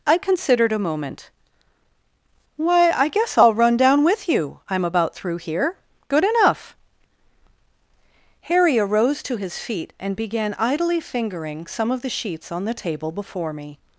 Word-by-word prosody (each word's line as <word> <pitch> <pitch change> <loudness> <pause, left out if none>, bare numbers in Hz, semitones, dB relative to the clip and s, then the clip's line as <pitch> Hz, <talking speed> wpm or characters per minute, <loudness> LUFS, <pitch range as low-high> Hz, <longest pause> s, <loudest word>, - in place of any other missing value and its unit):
I 310 +3 +6
considered 335 - +2
a 215 - 0
moment. 155 -7 -5 1.3
"Why, 345 +2 +4
I 275 -3 +2
guess 435 +8 -1
I'll 230 - +8
run 235 +2 +4
down 265 +3 +5
with 385 +3 +1
you. 155 - -1
I'm 185 -2 -1
about 170 -1 0
through 175 -2 -5
here." 175 - -3 0.3
"Good 290 +4 +2
enough!" 445 +3 +2 1.7
Harry 345 -8 +3
arose 220 +8 +1
to 250 - -4
his 190 -4 -7
feet 195 -9 -6
and 195 0 -4
began 220 -1 -3
idly 335 +9 0
fingering 170 - -6
some 225 +4 -2
of 255 -1 -3
the 260 - -5
sheets 175 -8 -6
on 175 +3 -4
the 230 +3 -2
table 160 -7 -6
before 175 -4 -6
me. 150 -1 -13
225 Hz, 155 wpm, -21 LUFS, -, 1.7 s, I'll